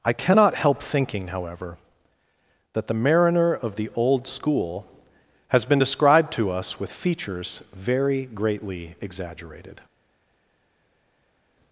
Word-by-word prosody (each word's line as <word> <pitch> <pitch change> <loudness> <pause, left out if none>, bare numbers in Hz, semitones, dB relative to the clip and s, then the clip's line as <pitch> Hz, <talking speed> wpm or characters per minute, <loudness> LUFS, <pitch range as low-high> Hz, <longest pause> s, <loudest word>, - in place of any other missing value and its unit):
I 115 - +2
cannot 195 - +5
help 145 -2 +2
thinking, 125 -10 -3
however, 90 -1 -9 1.0
that - - -4
the - - -2
mariner 170 +7 +4
of 115 -5 -6
the 105 +1 -5
old 130 +2 +1
school 135 - -3 0.6
has 125 -3 +3
been 145 0 +4
described 145 +4 +5
to 105 -5 -1
us 95 +1 -4
with - - -8
features 100 - -4
very 130 +7 -1
greatly 100 -6 -5
exaggerated. 85 -5 -12
115 Hz, 115 wpm, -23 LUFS, 95-140 Hz, 1.0 s, cannot